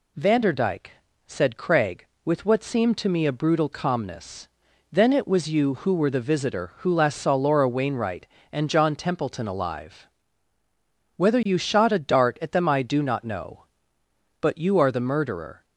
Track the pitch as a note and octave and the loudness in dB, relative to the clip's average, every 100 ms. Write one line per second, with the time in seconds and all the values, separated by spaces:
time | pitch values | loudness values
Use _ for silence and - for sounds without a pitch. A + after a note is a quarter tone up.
0 | _ - E3+ A#3+ G#3+ C#3 A2 - - _ | _ -2 2 4 2 0 -2 -2 -14 _
1 | _ _ _ - C#3 A2+ - D#3+ G#2 F2+ | _ _ _ 0 0 0 0 2 2 -6
2 | _ _ - E3 G3 A3 - A#3 A#3 A3 | _ _ -4 -2 0 0 0 0 0 0
3 | G3+ E3+ D3+ B2 D#3 E3 D3+ - C#3+ A#2+ | 0 2 0 0 0 2 0 -2 -2 -2
4 | G2 E2 - - - _ _ _ _ F3+ | -4 -10 -16 -18 -20 _ _ _ _ 2
5 | A#3+ C#4 - F#3 D3+ D#3 C#3 C3 F#3+ F3+ | 4 2 2 -2 0 0 0 0 -2 0
6 | D3 C3 A#2+ D#3 C3 F#2 F2+ - F#3 E3+ | 0 -2 0 0 0 -4 -8 -6 -2 2
7 | D3+ - D#3 C3+ C#3 D3+ C3 B2 C#3 C3+ | 2 0 0 2 2 2 2 0 -2 -2
8 | G2+ F2+ - _ _ D3 D3+ D#3+ D#3 D3 | -4 -6 -14 _ _ -6 0 2 2 0
9 | - F#3 C#3+ - A2 F#2+ F2 D2+ D#2 - | -6 -4 -6 -6 -6 -4 -4 -6 -14 -20
10 | - _ _ _ _ _ _ _ _ _ | -20 _ _ _ _ _ _ _ _ _
11 | _ - F#3 B3 G#3 F3+ - G#3+ A3+ G#3 | _ 0 2 2 0 0 2 2 4 0
12 | C#3 C3+ B2 - D#3+ F3+ F3 C#3 A#2+ C#3+ | 2 2 2 0 -2 0 2 0 0 0
13 | C#3+ A2 A#2 F#2+ - - _ _ _ _ | 0 -4 -4 -8 -8 -16 _ _ _ _
14 | _ _ _ _ D#3 - F3 G3 C#3 B2 | _ _ _ _ -4 0 0 2 2 0
15 | B2 D3 C3 F2+ D#2 - _ | -2 -2 -2 -6 -10 -16 _